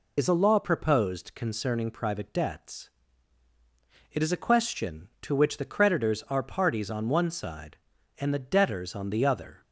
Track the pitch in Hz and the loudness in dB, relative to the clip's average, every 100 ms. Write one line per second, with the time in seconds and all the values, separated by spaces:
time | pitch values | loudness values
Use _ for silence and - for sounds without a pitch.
0 | _ - 135 175 202 214 - 160 - 139 | _ -2 2 4 4 4 2 -2 2 2
1 | 98 90 - - 117 107 131 117 113 - | 2 -2 -10 -6 -6 -4 -2 -2 -2 -4
2 | 110 101 104 - 131 80 - - - _ | -4 -4 -4 -4 -4 -4 -14 -18 -18 _
3 | _ _ _ _ _ _ _ _ _ _ | _ _ _ _ _ _ _ _ _ _
4 | _ 156 156 175 - 240 233 - 98 78 | _ -4 -2 -2 2 2 2 -4 -6 -6
5 | 87 _ - 139 147 - 135 - 208 170 | -16 _ -4 2 2 2 -8 2 2 4
6 | 113 107 - 135 127 - 180 113 98 107 | 2 0 -2 -4 -2 0 0 0 -4 -4
7 | 113 156 175 - 90 78 78 - _ _ | 0 0 0 -4 -8 -8 -14 -20 _ _
8 | _ - 143 143 131 190 185 98 90 104 | _ -6 -2 -2 0 2 2 0 -6 -6
9 | 98 107 139 120 87 - _ | -2 0 0 0 -6 -18 _